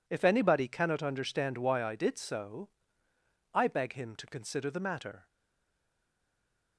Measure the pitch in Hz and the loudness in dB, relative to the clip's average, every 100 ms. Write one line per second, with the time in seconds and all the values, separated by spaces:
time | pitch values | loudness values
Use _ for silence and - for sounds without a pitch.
0 | _ 170 185 226 190 151 127 - 170 151 | _ 4 4 6 6 4 2 0 0 2
1 | 147 135 123 - 139 120 127 127 113 110 | 0 -2 -2 -2 -2 0 2 2 0 0
2 | 214 262 - 117 101 117 202 _ _ _ | -2 -2 -6 -6 -6 -10 -12 _ _ _
3 | _ _ _ _ _ 196 247 151 127 135 | _ _ _ _ _ 2 2 2 -4 -6
4 | 120 107 - 131 110 143 139 160 190 165 | -10 -10 -12 -12 -6 -4 -4 -4 -4 -4
5 | 104 92 _ _ _ _ _ _ _ _ | -8 -12 _ _ _ _ _ _ _ _
6 | _ _ _ _ _ _ _ | _ _ _ _ _ _ _